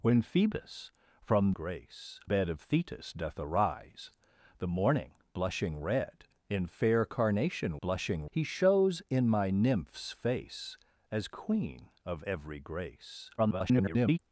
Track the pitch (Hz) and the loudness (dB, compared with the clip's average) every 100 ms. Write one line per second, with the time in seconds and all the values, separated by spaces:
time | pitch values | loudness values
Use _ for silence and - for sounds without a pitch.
0 | 113 120 - 175 220 - - - - _ | 6 4 6 4 4 0 -8 -18 -18 _
1 | _ _ - 104 98 92 82 85 - - | _ _ 2 4 4 2 -4 -6 -10 -20
2 | - - - 101 87 78 - 156 175 - | -18 -18 -2 0 0 -4 -2 -2 -2 -10
3 | - 85 80 - 73 90 104 - - - | -12 -8 -8 -6 -2 0 0 -2 -12 -20
4 | - _ _ _ - _ 92 87 101 151 | -20 _ _ _ -20 _ -4 2 2 2
5 | - _ _ - 92 - 95 76 78 127 | -4 _ _ -4 -4 -2 -4 -4 -2 -2
6 | - _ - _ _ 101 87 - 113 113 | -2 _ -20 _ _ -4 -4 0 2 2
7 | 107 - 110 101 160 - 101 76 90 92 | 0 0 2 2 0 -2 -6 -4 -4 -4
8 | - 87 76 160 151 - 185 196 190 170 | -2 -4 -2 -4 -4 2 4 4 2 0
9 | - 131 120 107 98 98 120 113 71 - | -2 2 4 4 2 4 4 2 -2 -12
10 | - - 117 123 - - - - _ _ | -14 -4 -2 -2 -6 -14 -14 -16 _ _
11 | _ 110 101 - - 220 110 64 - _ | _ -6 -6 -10 -4 -2 -2 -8 -18 _
12 | 90 85 90 92 76 76 71 80 85 - | -8 -6 -4 -6 -6 -10 -6 -6 -6 -10
13 | - - - - 110 98 - 123 98 120 | -18 -18 -14 0 0 2 2 4 4 2
14 | 123 165 _ | 2 2 _